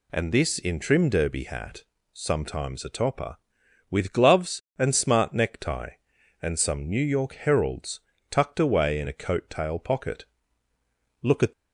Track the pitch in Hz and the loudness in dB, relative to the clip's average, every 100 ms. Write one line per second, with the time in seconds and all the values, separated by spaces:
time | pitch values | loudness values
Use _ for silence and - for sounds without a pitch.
0 | _ 87 85 117 160 - 90 82 - 151 | _ -4 0 2 0 -2 -4 -4 2 2
1 | 165 95 71 67 - 62 53 - _ _ | 4 2 2 -2 -8 -10 -12 -16 _ _
2 | _ - - 78 76 76 69 65 69 - | _ -12 -4 -2 -2 -6 -6 -8 -12 -4
3 | 120 - 64 - _ _ _ _ _ 98 | -4 -4 -10 -12 _ _ _ _ _ -2
4 | 95 - 123 185 180 - _ - 135 - | 0 6 6 6 2 -10 _ -2 0 0
5 | - 113 104 117 113 - - 64 60 - | 4 2 2 0 -2 -2 -8 -6 -8 -16
6 | _ _ _ _ 82 82 - 71 73 107 | _ _ _ _ -6 -2 -2 -2 -4 -2
7 | 147 139 135 - - 139 69 62 - - | 0 -2 -4 -4 2 2 2 -4 -12 -16
8 | _ _ _ - 143 - 151 95 73 76 | _ _ _ 0 0 0 2 4 4 0
9 | 71 - - 90 _ - 78 85 - 131 | -4 -8 -4 -4 _ -6 -4 -4 -4 -4
10 | - - - _ _ _ _ _ _ _ | -4 -10 -14 _ _ _ _ _ _ _
11 | _ _ 120 139 120 _ _ | _ _ 0 2 0 _ _